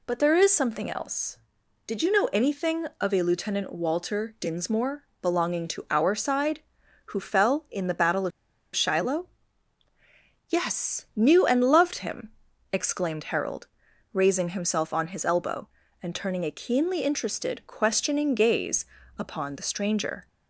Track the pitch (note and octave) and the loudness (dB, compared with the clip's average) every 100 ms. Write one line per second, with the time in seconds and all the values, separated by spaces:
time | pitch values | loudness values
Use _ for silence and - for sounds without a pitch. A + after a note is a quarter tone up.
0 | - A#3+ D4 E4 G4 - B3 A3 G#3 - | -6 2 4 6 4 4 0 -2 -6 -6
1 | - - - - _ _ _ _ - A3+ | -8 -8 -8 -12 _ _ _ _ -8 -2
2 | E4 G#4 E4+ G#3 C4 C#4+ D#4+ E4 E4 _ | 2 2 2 2 2 2 -2 -2 -6 _
3 | G3 F#3+ F3 F3 - G3+ G3 E3+ E3 E3 | 0 2 2 0 0 -4 -4 -4 0 -2
4 | - G#3 A3 _ E3+ E3+ E3+ A3 C4 C#4+ | -2 -4 -6 _ -6 -4 -2 -2 -2 -4
5 | _ _ F3+ F3 E3+ F3 E3 - - D3+ | _ _ 0 0 0 -2 -4 -8 -2 2
6 | E3+ G#3+ - C#4 D4 D#4 _ _ _ _ | 2 0 -2 0 0 -4 _ _ _ _
7 | - G3+ - G3 G#3+ D4 _ G3+ F3+ F3 | -6 -6 0 2 4 2 _ -4 -4 2
8 | E3+ F#3+ F#3 - _ _ _ - - D#3 | 2 2 -2 -6 _ _ _ -4 0 0
9 | F3+ D4+ F4+ _ _ _ _ _ _ _ | 0 -4 -6 _ _ _ _ _ _ _
10 | _ _ _ _ _ E4+ A#3+ - - - | _ _ _ _ _ -2 -2 -6 -6 -8
11 | - - A#3 F4 - B3 B3+ D4+ F4 - | -8 2 6 6 6 4 6 4 4 -2
12 | F3 - - - _ _ _ F#3+ - - | -8 -8 -14 -20 _ _ _ -4 -4 -4
13 | F3 D#3 - C3+ - - - _ _ _ | -4 -4 -4 -2 -2 -6 -12 _ _ _
14 | _ F#3+ F#3+ F#3 F3 F#3 E3+ E3 D#3+ D#3+ | _ 4 4 4 -2 -2 -2 0 0 -2
15 | E3 G3 - F3 - - - _ _ _ | -2 -4 0 0 0 -8 -10 _ _ _
16 | F3 F3 G3 F3+ D#3+ - - B3 E4+ F4+ | -8 -6 -4 -2 -4 -6 0 2 2 0
17 | C#4+ C#4+ G#3+ - - C#3 - - A3 G#3+ | 0 -2 -4 -4 -6 -6 -12 -2 0 0
18 | - D4 D4 A3 A3+ D#3+ F2 - - - | 0 0 0 2 2 2 -2 -6 -6 -20
19 | - - F#3 D#3+ C#3+ C#3 - - G3+ G#3+ | -20 -12 -10 -6 -6 -6 -8 -4 -2 0
20 | - - - _ | -2 -8 -14 _